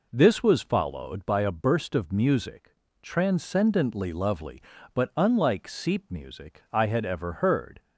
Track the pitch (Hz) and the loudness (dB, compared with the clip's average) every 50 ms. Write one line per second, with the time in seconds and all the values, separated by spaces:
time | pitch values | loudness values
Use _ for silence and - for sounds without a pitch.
0 | _ _ - 120 151 220 240 - - 226 175 - - _ - 101 80 71 67 67 | _ _ 2 6 6 6 6 4 4 4 4 4 2 _ 0 0 0 0 -6 -10
1 | 65 65 80 101 - - 104 101 104 101 90 80 - 127 160 170 - - - 135 | -10 -8 -10 -8 -4 -2 0 0 0 0 -2 0 0 0 0 0 -2 -2 -4 -4
2 | 92 78 95 101 113 139 143 120 - - - - _ _ _ _ _ _ _ _ | -2 0 0 2 2 2 2 2 0 -6 -14 -18 _ _ _ _ _ _ _ _
3 | _ - - 170 185 196 190 170 - - - 185 214 226 202 196 147 120 104 104 | _ -6 -2 0 0 2 0 -2 -2 -2 0 2 2 4 4 2 0 0 -2 -4
4 | 95 90 80 82 95 104 101 80 80 69 64 - _ - - - - - _ 123 | -6 -4 -4 -2 -2 -2 -2 -2 -6 -12 -12 -14 _ -20 -20 -20 -20 -6 _ -2
5 | 127 - _ 147 180 226 247 226 165 131 104 92 - - - - - 165 190 202 | -2 -2 _ 0 0 2 2 2 2 0 0 -2 -6 -14 -16 -6 -2 -2 -2 -2
6 | _ _ 90 78 69 67 - - 71 78 _ - _ _ - 110 110 104 110 117 | _ _ -10 -10 -10 -12 -16 -16 -18 -18 _ -20 _ _ 0 0 0 2 0 -2
7 | 107 92 92 80 82 87 82 - - 190 156 87 - - - - _ _ _ | -2 -2 -4 -4 -4 -8 -4 -2 0 0 0 0 -4 -10 -20 -20 _ _ _